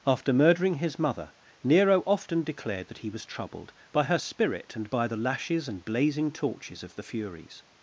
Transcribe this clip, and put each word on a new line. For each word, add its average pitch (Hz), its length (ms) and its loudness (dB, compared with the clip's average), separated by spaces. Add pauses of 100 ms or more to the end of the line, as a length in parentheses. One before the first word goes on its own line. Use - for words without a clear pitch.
After 131 280 2
murdering 170 420 6
his 147 220 -4
mother, 117 360 -2 (300)
Nero 190 440 6
often 180 360 0
declared 107 440 -6
that - 120 -16
he 110 100 -6
was - 160 -8
troubled - 460 -10 (200)
by 143 140 2
her 165 120 2
spirit - 600 -2
and 107 140 -6
by 120 180 0
the 113 100 -4
lashes 135 500 -2
and 95 180 -8
blazing 143 460 0
torches - 520 -6
of 90 120 -14
the 104 80 -8
Furies. 92 600 -8 (200)